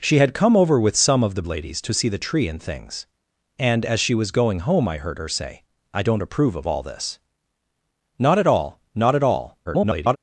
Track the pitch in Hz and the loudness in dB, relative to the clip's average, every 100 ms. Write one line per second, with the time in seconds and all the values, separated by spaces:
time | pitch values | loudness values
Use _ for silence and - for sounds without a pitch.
0 | - 151 139 - 220 214 175 135 107 - | 2 4 4 4 4 6 6 4 2 2
1 | - 135 110 95 85 80 82 - - 110 | 2 2 2 -2 -6 -6 -8 -10 -6 -4
2 | 117 98 - 160 92 80 - 69 55 - | -2 -4 -4 -2 -2 -6 -8 -10 -12 -16
3 | - _ _ _ _ - 127 117 110 113 | -16 _ _ _ _ -4 0 0 0 -2
4 | - 113 104 120 120 92 107 185 107 78 | 0 0 0 0 0 0 0 0 0 -4
5 | 82 73 80 - 67 - _ _ _ 98 | -8 -8 -8 -8 -8 -14 _ _ _ -4
6 | 101 110 87 - 147 82 78 71 67 - | -2 -2 -4 -2 -2 -2 -4 -4 -6 -10
7 | - - _ _ _ _ _ _ _ _ | -12 -12 _ _ _ _ _ _ _ _
8 | _ - 131 190 170 104 73 - _ 104 | _ 0 2 4 4 2 0 -12 _ 0
9 | 117 143 139 82 62 _ 87 160 107 82 | 2 2 2 0 -6 _ -4 -2 0 0
10 | 113 131 | 0 0